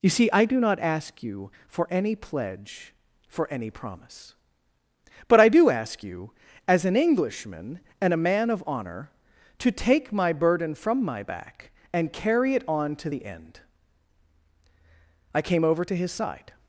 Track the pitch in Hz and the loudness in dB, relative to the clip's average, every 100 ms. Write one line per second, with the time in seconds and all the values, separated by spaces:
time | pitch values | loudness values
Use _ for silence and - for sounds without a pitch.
0 | 185 - 226 190 220 262 226 190 165 156 | 2 4 4 4 4 2 2 0 -2 -2
1 | - - 117 101 95 - _ - 117 185 | -6 -12 -10 -10 -12 -16 _ -4 -2 -2
2 | 208 214 - 143 104 98 101 - - _ | -2 -6 -6 -6 -6 -8 -16 -18 -20 _
3 | _ _ _ - 156 135 110 - 113 90 | _ _ _ -6 -4 -4 -8 -10 -14 -14
4 | - - - _ _ _ _ _ _ _ | -20 -20 -20 _ _ _ _ _ _ _
5 | _ - - 226 220 302 311 120 110 - | _ -20 4 8 8 8 6 2 -6 -10
6 | 101 90 101 _ _ - - 180 185 202 | -12 -12 -14 _ _ -10 0 2 4 2
7 | 339 247 127 - 104 82 98 170 _ _ | 4 2 0 -6 -14 -12 -12 -14 _ _
8 | 185 165 170 202 233 208 - 131 92 87 | 0 2 2 2 0 -2 -4 -6 -6 -12
9 | 147 _ _ _ _ _ 247 - 220 294 | -14 _ _ _ _ _ -2 0 2 2
10 | - 208 175 151 170 175 160 147 214 262 | 2 -2 0 2 2 2 -2 -4 -2 0
11 | 196 110 98 90 - - - _ _ 175 | -2 -4 -8 -10 -12 -20 -20 _ _ -4
12 | 160 - 214 233 262 269 208 156 147 147 | -4 -4 0 2 2 0 -2 -2 -2 -4
13 | 156 143 101 85 82 - _ _ _ _ | -6 -8 -10 -14 -18 -20 _ _ _ _
14 | _ _ _ _ _ _ _ _ _ _ | _ _ _ _ _ _ _ _ _ _
15 | _ _ _ 151 - 175 160 160 175 180 | _ _ _ -4 0 2 2 0 -2 -4
16 | 175 - 220 98 - _ | -4 -6 -8 -8 -18 _